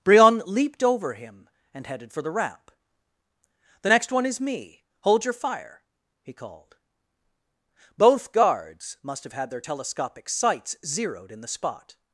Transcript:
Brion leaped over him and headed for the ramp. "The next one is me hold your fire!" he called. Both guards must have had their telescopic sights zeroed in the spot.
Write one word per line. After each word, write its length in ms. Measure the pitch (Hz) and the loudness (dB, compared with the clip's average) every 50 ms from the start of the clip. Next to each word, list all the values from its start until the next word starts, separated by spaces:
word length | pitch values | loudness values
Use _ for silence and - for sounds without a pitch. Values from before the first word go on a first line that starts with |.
| _ | _
Brion 380 | - 208 220 220 226 226 226 - | 8 8 10 10 8 8 4 -4
leaped 380 | 180 196 240 285 294 - - 262 | -2 -2 -2 -2 -2 -2 0 0
over 300 | 247 254 226 190 139 110 | 0 0 0 -4 -8 -10
him 360 | 104 120 113 101 98 95 _ _ _ _ _ - | -10 -16 -18 -20 -20 -20 _ _ _ _ _ -18
and 140 | 139 127 | -16 -12
headed 240 | - 135 117 120 113 | -12 -12 -12 -12 -10
for 100 | - 156 | -10 -8
the 100 | 139 156 | -8 -4
ramp. 400 | 165 220 202 120 85 - _ - _ _ _ _ _ _ _ _ _ _ _ _ _ _ _ _ _ _ _ _ _ _ | -4 -4 -4 -4 -8 -14 _ -20 _ _ _ _ _ _ _ _ _ _ _ _ _ _ _ _ _ _ _ _ _ _
"The 80 | - | 2
next 240 | 196 220 233 - - | 2 2 2 2 0
one 140 | 254 254 254 | -2 -2 -2
is 140 | 262 240 - | -2 -4 -4
me 440 | 262 277 254 160 104 82 - _ _ _ _ _ | -6 -6 -6 -8 -10 -14 -20 _ _ _ _ _
hold 240 | - 196 208 226 233 | 2 2 2 2 2
your 80 | 254 240 | -4 -8
fire!" 500 | - - 269 226 127 82 - - _ _ _ _ _ _ _ _ _ | -6 -6 -6 -6 -8 -12 -18 -20 _ _ _ _ _ _ _ _ _
he 120 | _ - 123 | _ -20 -18
called. 440 | - 123 101 87 78 _ _ _ _ _ _ _ _ _ _ _ _ _ _ _ _ _ _ _ _ _ _ _ _ - _ _ | -16 -16 -16 -16 -20 _ _ _ _ _ _ _ _ _ _ _ _ _ _ _ _ _ _ _ _ _ _ _ _ -20 _ _
Both 340 | - 196 240 277 247 - - | 6 6 6 6 6 -4 -4
guards 680 | - 220 226 185 135 98 80 80 80 82 - - - _ | 2 2 4 4 2 -2 -8 -16 -18 _ -18 -18 -18 _
must 220 | - 139 139 - - | -12 -12 -12 -10 -12
have 100 | 131 113 | -12 -8
had 160 | 135 135 117 | -8 -8 -8
their 120 | 127 120 | -8 -12
telescopic 720 | - - 151 139 123 - - - 139 123 _ 117 _ - | -8 -10 -10 -8 -8 -10 -6 -6 -8 -8 _ -14 _ -10
sights 460 | - - 240 233 180 120 _ - - _ - | -6 -2 0 -2 -2 -2 _ -14 -14 _ -10
zeroed 460 | 151 139 190 233 180 110 87 95 95 | -8 -6 -6 -6 -6 -8 -10 -14 -16
in 100 | 107 110 | -18 -16
the 60 | 117 | -12
spot. 500 | - - - - 151 107 - _ - - _ _ _ | -12 -10 -6 -6 -8 -8 -8 _ -20 -20 _ _ _